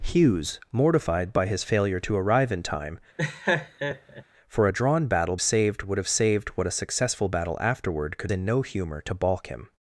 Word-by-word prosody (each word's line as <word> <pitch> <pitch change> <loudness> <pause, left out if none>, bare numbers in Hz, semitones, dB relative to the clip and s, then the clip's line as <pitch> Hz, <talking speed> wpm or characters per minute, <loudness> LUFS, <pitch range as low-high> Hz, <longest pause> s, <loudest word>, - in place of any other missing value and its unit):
Hughes, 130 - +3
mortified 115 - +2
by 95 - +2
his 95 -2 -2
failure 100 -4 +1
to 100 +3 -1
arrive 110 +6 +3
in 90 -3 -3
time, 75 +1 -6 1.5
for 110 -3 +3
a 100 - +4
drawn 140 - +2
battle 90 -6 +1
saved 105 -2 +3
would 100 0 -3
have 95 - -3
saved 110 -2 +3
what - - -3
a - - -2
successful 115 -5 0
battle 85 -2 -3
afterward 95 -10 -2
could 105 +1 -4
in 95 -2 -2
no 120 +4 +2
humor 90 - -6
to - - -6
balk 90 0 -1
him. - - -13
100 Hz, 175 wpm, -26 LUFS, 90-115 Hz, 1.5 s, a